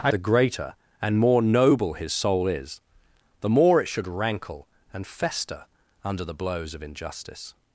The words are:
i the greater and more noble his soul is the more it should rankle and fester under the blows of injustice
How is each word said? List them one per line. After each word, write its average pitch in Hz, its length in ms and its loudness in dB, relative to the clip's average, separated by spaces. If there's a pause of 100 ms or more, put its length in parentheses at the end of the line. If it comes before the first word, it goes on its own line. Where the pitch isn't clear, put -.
i 139 100 2
the 107 80 0
greater 107 560 0 (260)
and 107 160 0
more 120 260 6
noble 113 500 4
his 82 200 -8
soul 95 360 0
is 69 320 -6 (600)
the 104 100 -2
more 160 300 6
it 104 60 -6
should 92 220 -6
rankle 92 580 -6 (260)
and 98 140 -10
fester - 600 -8 (360)
under 95 220 -4
the 80 100 -10
blows 82 380 -6
of 78 80 -14
injustice - 720 -14 (220)